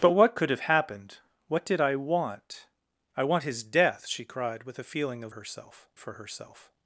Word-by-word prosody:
"But 175 - +8
what 220 +6 +7
could 160 - 0
have - - 0
happened? 105 -12 0 0.3
What 165 +1 -2
did 190 -3 0
I 140 -2 +3
want? 140 -5 -4 0.5
I 130 - 0
want 170 +5 +1
his 125 -6 -5
death!" 170 +11 +3
she 120 - -5
cried 115 -2 -6
with 130 0 -14
a - - -8
feeling 130 -5 -5
of 110 0 -13
herself 110 -2 -15
for - - -13
herself. - - -15
140 Hz, 190 wpm, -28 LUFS, 115-165 Hz, 0.5 s, But